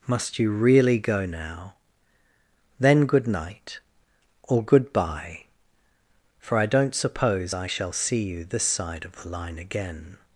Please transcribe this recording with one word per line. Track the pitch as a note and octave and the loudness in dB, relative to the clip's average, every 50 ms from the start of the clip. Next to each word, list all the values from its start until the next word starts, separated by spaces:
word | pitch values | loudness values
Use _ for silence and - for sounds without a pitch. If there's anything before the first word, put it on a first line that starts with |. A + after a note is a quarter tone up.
| _ | _
Must | - B2 A#2 - - - - | -2 -2 -2 -2 -6 -2 0
you | A2+ G#2+ | 0 0
really | G#2 G#2+ A2+ B2 C3 C3+ B2+ B2 B2 A2 | 2 4 6 8 8 8 6 6 2 2
go | G#2 - G#2+ G2 F#2+ | 0 0 0 0 -2
now? | F2+ E2 E2 D#2+ D#2+ E2 E2+ F2+ F#2+ _ _ _ _ _ _ _ _ _ _ _ _ _ _ _ _ _ _ _ _ _ _ | -4 -6 -8 -10 -10 -10 -12 -14 -16 _ _ _ _ _ _ _ _ _ _ _ _ _ _ _ _ _ _ _ _ _ _
Then | B2 C#3 D3 D3+ D3 | 4 6 6 6 6
good | C3 - C#3 A#2 | 4 4 2 2
night, | A#2 G#2 E2+ D#2 E2+ G#2 _ _ - - - _ _ _ _ _ _ _ _ _ _ _ _ - | 2 -2 -2 -4 -8 -12 _ _ -16 -18 -18 _ _ _ _ _ _ _ _ _ _ _ _ -4
or | - C3 A#2 A2 | 0 0 0 4
good | - C#3+ C#3 B2 - | 6 6 6 6 4
bye, | - G#2 F2 D#2+ D#2 D2+ - E2 E2 - - _ _ _ _ _ _ _ _ _ _ _ _ _ _ _ _ _ _ _ | -2 -2 0 0 -4 -8 -10 -12 -16 -18 -20 _ _ _ _ _ _ _ _ _ _ _ _ _ _ _ _ _ _ _
for | - - A#2+ | -6 -2 0
I | A2 G#2+ | 0 2
don't | G#2+ C#3 C3+ C3+ C3 - | 2 2 2 2 2 -2
suppose | - - B2+ - - C#3 A#2 G2 F#2 F2+ F2 | -4 -4 -4 -2 0 0 0 2 0 -2 -4
I | F#2+ F2+ F#2 | -6 -6 -6
shall | F#2 - - G2 F2 | -6 -6 -6 -6 -6
see | - - - - B2+ A#2 G#2 | -4 -6 -4 -2 -2 -2 -2
you | F#2+ F2 E2+ E2+ | -4 -6 -8 -8
this | F#2 - A2+ - | -6 -4 -2 -2
side | - - - F#2 E2+ E2+ D#2+ - | -2 -2 -4 -6 -8 -8 -10 -12
of | F2 - - - | -14 -16 -16 -12
the | F2 | -10
Line | F2 F2 E2+ E2 E2 | -10 -10 -10 -10 -12
again." | E2 E2+ F#2+ - G#2 G2 F2+ E2 D#2 D#2+ E2 - - _ _ _ | -12 -12 -8 -6 -6 -6 -6 -10 -12 -14 -18 -20 -20 _ _ _